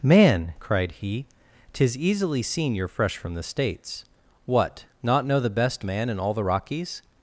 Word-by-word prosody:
"Man," 130 Hz, -, +8 dB
cried 90 Hz, -5 st, -1 dB
he, 110 Hz, -, -6 dB, 0.5 s
"'tis 130 Hz, -4 st, +2 dB
easily 175 Hz, -2 st, 0 dB
seen 145 Hz, +2 st, -1 dB
you're 95 Hz, -3 st, -2 dB
fresh -, -, -1 dB
from 85 Hz, 0 st, -8 dB
the 85 Hz, -, -6 dB
States! -, -, -4 dB, 0.4 s
What, -, -, +1 dB, 0.2 s
not 130 Hz, +3 st, +3 dB
know 140 Hz, 0 st, +3 dB
the 120 Hz, -4 st, -1 dB
best 120 Hz, +3 st, 0 dB
man 105 Hz, +5 st, -2 dB
in 105 Hz, -5 st, -3 dB
all 100 Hz, +3 st, 0 dB
the 110 Hz, -1 st, -2 dB
Rockies? 105 Hz, -, -3 dB
120 Hz, 175 wpm, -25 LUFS, 95-140 Hz, 0.5 s, Man